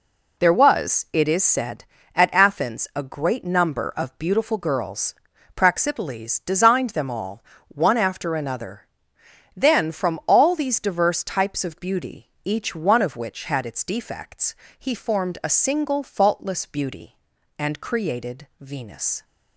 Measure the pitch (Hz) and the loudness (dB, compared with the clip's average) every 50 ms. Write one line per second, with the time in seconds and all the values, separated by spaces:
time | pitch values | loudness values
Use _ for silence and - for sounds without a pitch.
0 | _ _ _ _ _ _ _ _ 180 170 170 208 262 285 202 82 76 90 - - | _ _ _ _ _ _ _ _ 4 4 6 8 6 6 6 4 0 -2 -4 -6
1 | - _ - 160 151 147 160 185 - - - 139 117 120 110 - - _ _ _ | -6 _ 0 0 2 2 2 0 0 0 0 -2 -4 -6 -10 -12 -16 _ _ _
2 | _ _ _ 165 180 175 - 180 196 202 - - 135 120 113 143 - - _ 151 | _ _ _ 4 4 4 6 6 6 6 4 -2 -6 -6 -4 -8 -12 -6 _ -6
3 | 139 131 - 143 143 175 233 - - 180 180 180 175 165 139 123 - 76 - - | -6 -6 -8 -2 -2 -2 -2 -2 -4 0 2 2 2 2 0 -4 -4 -4 -4 -6
4 | 165 160 _ _ 160 170 196 220 220 - 226 196 - 165 139 127 104 90 101 - | -6 -6 _ _ -2 0 0 0 0 -2 -6 -4 -2 -2 -2 -2 -2 -6 -6 -8
5 | - - - _ _ _ _ _ _ _ _ - 196 180 - - - 285 294 - | -8 -8 -8 _ _ _ _ _ _ _ _ 4 4 4 4 2 -4 -4 -4 -4
6 | 190 143 123 110 110 117 - - _ - 190 185 226 226 240 262 262 233 - 165 | -6 -6 -6 -8 -8 -8 -8 -8 _ -4 0 6 6 6 6 6 0 -2 -2 -2
7 | 139 135 123 113 98 95 98 113 _ - - - _ _ - 139 156 190 233 247 | -2 -2 -4 -4 -6 -6 -10 -14 _ -20 -20 -20 _ _ -4 2 2 2 4 4
8 | 196 190 185 - - 170 160 156 147 139 131 120 113 95 101 101 _ _ _ _ | 0 0 -2 -4 -4 -4 -2 -2 -2 -4 -6 -6 -8 -12 -14 -16 _ _ _ _
9 | _ _ _ _ _ - - _ _ _ _ 180 220 294 320 226 160 160 156 - | _ _ _ _ _ -20 -20 _ _ _ _ 2 4 4 4 4 2 -2 -4 0
10 | - 175 165 170 _ - 185 226 277 339 359 302 285 262 233 - - 208 175 170 | -2 -2 -2 -2 _ 4 6 6 6 6 4 0 -2 -2 -2 -2 -2 -2 0 2
11 | 175 170 170 - - - - 196 190 202 - - - 170 160 _ - 185 190 175 | 2 2 2 0 -6 -4 0 0 0 0 -2 -6 -6 -6 -8 _ -6 -4 -4 -4
12 | 135 107 - - _ _ _ _ _ 190 208 226 - - - 165 156 185 220 240 | -4 -8 -12 -14 _ _ _ _ _ -2 -2 -2 -2 -6 -8 -2 2 2 4 4
13 | 214 151 - 120 117 107 _ - - - 156 135 127 120 - - - - 196 240 | 2 0 -2 -6 -8 -8 _ -12 -4 -2 -2 -2 -2 -4 -8 -8 -6 -4 -4 -6
14 | - - 95 80 - _ - _ - - - _ - - _ _ - 262 240 - | -6 -8 -10 -10 -12 _ -10 _ -8 -8 -8 _ -20 -20 _ _ -6 -6 -6 -4
15 | - - 214 196 185 180 170 - - - - - - 269 285 302 302 285 285 285 | -2 -2 0 0 0 -2 -4 -6 -4 -2 -2 0 0 0 0 -2 0 0 -2 -2
16 | 269 - _ - 196 208 - - - 190 185 - - _ - 143 143 135 123 87 | -2 -6 _ 2 4 4 4 0 -6 -6 -6 -6 -8 _ -4 -4 -4 -4 -6 -10
17 | - - _ _ _ _ _ _ _ _ _ - 151 147 151 - - - 240 233 | -16 -18 _ _ _ _ _ _ _ _ _ -6 -4 -4 -4 -6 -6 -4 -4 -2
18 | 214 160 123 123 110 123 123 135 139 _ _ _ 143 135 143 135 120 104 78 - | -2 -2 -4 -4 -6 -8 -10 -10 -16 _ _ _ -14 -12 -10 -10 -10 -12 -10 -8
19 | - - - - _ _ _ _ _ _ _ | -6 -6 -6 -8 _ _ _ _ _ _ _